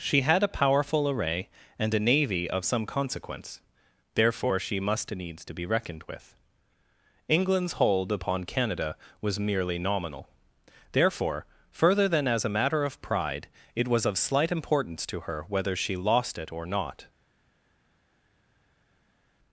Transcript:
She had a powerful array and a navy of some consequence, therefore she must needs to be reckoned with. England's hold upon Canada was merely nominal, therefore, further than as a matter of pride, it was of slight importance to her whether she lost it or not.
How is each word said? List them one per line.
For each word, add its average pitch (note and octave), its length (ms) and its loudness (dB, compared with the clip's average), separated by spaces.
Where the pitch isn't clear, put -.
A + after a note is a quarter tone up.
She C#3 180 4
had D#3+ 200 4
a - 160 -2
powerful C#3+ 500 4
array F#2 420 0
and A2 160 2
a A2 60 4
navy A2 500 2
of F#2 160 -2
some A2+ 220 0
consequence, - 720 -6
therefore A2+ 420 2
she G2 220 -2
must G2+ 360 -2
needs F2 300 -10
to F2+ 80 -12
be F2 140 -6
reckoned F2+ 400 -2
with. - 280 -14
England's F3+ 460 2
hold G2 380 2
upon F#2 340 -2
Canada E2+ 500 -2
was G2+ 180 -2
merely F#2+ 380 0
nominal, F2 500 -2
therefore, F#2+ 520 2
further G3 380 4
than D3+ 200 2
as A#2 160 2
a G#2 140 0
matter C#3+ 260 0
of C#3+ 200 -6
pride, D2+ 440 -2
it B2 120 0
was A#2 200 2
of G2+ 100 0
slight C#3+ 340 0
importance C#3+ 540 -2
to - 160 -6
her D#2 260 -6
whether F#2+ 280 0
she F#2+ 200 -2
lost G#2+ 440 2
it D#2+ 120 -8
or E2 140 -6
not. F2+ 400 -4